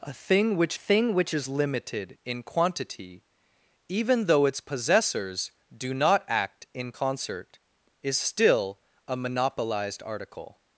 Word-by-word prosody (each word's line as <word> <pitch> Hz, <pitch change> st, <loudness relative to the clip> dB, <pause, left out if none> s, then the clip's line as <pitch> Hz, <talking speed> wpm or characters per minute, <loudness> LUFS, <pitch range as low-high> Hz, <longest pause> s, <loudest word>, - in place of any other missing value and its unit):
A 140 Hz, -, -9 dB
thing 200 Hz, +6 st, +3 dB
which 170 Hz, 0 st, +1 dB
thing 220 Hz, +1 st, +3 dB
which 175 Hz, -3 st, +1 dB
is 140 Hz, -3 st, -2 dB
limited 135 Hz, -8 st, -3 dB
in 120 Hz, 0 st, -5 dB
quantity, 165 Hz, -, -3 dB, 0.6 s
even 230 Hz, +4 st, +2 dB
though 145 Hz, -5 st, +6 dB
its 135 Hz, -, -1 dB
possessors 120 Hz, -, +1 dB, 0.2 s
do 130 Hz, +3 st, -5 dB
not 155 Hz, +9 st, +4 dB
act 100 Hz, 0 st, -1 dB
in 125 Hz, -1 st, -7 dB
concert, 135 Hz, +1 st, -5 dB, 0.5 s
is 135 Hz, -1 st, +2 dB
still 100 Hz, -, +3 dB, 0.3 s
a 130 Hz, -, -2 dB
monopolized 125 Hz, -5 st, -2 dB
article. -, -, -11 dB
135 Hz, 130 wpm, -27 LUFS, 120-180 Hz, 0.6 s, though